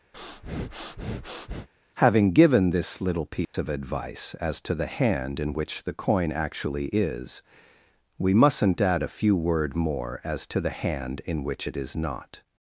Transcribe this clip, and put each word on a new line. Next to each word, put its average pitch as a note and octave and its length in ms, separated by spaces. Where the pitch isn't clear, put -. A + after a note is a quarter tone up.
Having G#2 340
given A#2+ 380
this E2+ 300
little E2+ 260
piece - 320
of E2 100
advice C2+ 720
as D#2+ 220
to - 120
the D#2 120
hand C#2+ 520
in D2+ 140
which D2+ 320
the F2 80
coin F2 400
actually D2 540
is, C#2 560
we F#2+ 140
mustn't A2 480
add F#2 220
a C#2+ 60
few G#2 280
word D#2+ 400
more C#2 480
as D2+ 220
to - 140
the E2 100
hand C#2 540
in D#2 200
which C#2 240
it C#2+ 100
is C2+ 200
not. - 460